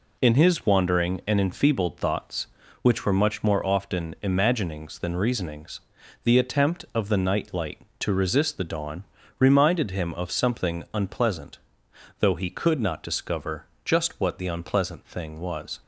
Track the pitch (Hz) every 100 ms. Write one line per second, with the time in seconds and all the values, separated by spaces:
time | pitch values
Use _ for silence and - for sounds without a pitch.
0 | _ _ 127 117 175 170 - 98 92 90
1 | 87 92 - 104 95 - 147 139 87 -
2 | 85 80 - - - _ - - 123 113
3 | - 98 104 - 110 101 95 98 - 90
4 | 82 - 98 92 107 120 87 78 76 -
5 | 87 87 113 120 82 76 78 - _ _
6 | - - 117 120 123 143 143 175 - 113
7 | 101 101 92 101 - 90 78 - - _
8 | - 95 95 123 156 - 82 80 73 82
9 | - _ - _ 131 139 151 175 110 95
10 | 85 76 90 - 123 117 87 85 - 107
11 | 98 - 117 85 71 - _ _ _ -
12 | - _ 101 80 90 - 170 151 104 78
13 | - - - 82 80 76 - _ - 165
14 | - - 92 - 90 85 - 101 90 82
15 | _ 92 80 78 87 78 78 -